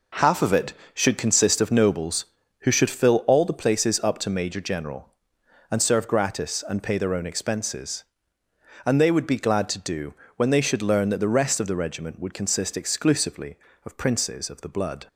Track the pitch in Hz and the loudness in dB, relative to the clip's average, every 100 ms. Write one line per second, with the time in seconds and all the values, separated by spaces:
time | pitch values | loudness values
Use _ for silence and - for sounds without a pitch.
0 | _ - 143 175 110 92 - - - - | _ 2 2 4 2 2 0 -12 -16 0
1 | - 107 113 - 107 - 107 117 107 85 | 0 2 0 4 4 2 2 4 4 2
2 | 82 - - _ _ _ - 120 131 - | -4 -6 -8 _ _ _ 0 2 0 4
3 | 123 117 - 135 180 151 117 110 117 107 | 4 4 4 2 2 0 0 0 0 0
4 | 107 101 - 95 90 98 87 90 78 65 | -2 -2 -4 -4 -4 -6 -6 -6 -6 -12
5 | - _ _ _ _ _ _ 113 - 113 | -16 _ _ _ _ _ _ -2 2 2
6 | - 113 98 - 82 - - 101 - 101 | 2 0 0 -4 -6 -8 -6 -6 -2 -2
7 | 95 90 85 - - 107 - 67 67 - | 0 -2 -4 -6 -4 -4 -6 -10 -10 -12
8 | _ _ _ _ _ _ _ - 123 139 | _ _ _ _ _ _ _ -6 0 4
9 | 160 165 135 120 113 107 104 98 92 80 | 6 4 2 0 2 2 0 -6 -6 -6
10 | 73 - - - 123 143 143 113 104 104 | -8 -14 -20 -2 2 2 2 -2 2 2
11 | 101 95 104 120 139 - 101 90 85 - | 2 0 2 2 2 -2 -2 -2 -4 -6
12 | 82 73 92 - 101 - 95 - - - | -10 -8 -10 -6 -4 -2 -4 -6 -6 0
13 | 156 143 - - 71 - _ _ - - | 2 2 -2 -6 -14 -14 _ _ -18 -4
14 | 135 117 - 65 - 69 76 98 90 69 | -2 0 -4 -6 -10 -10 -8 -4 -4 -6
15 | - | -14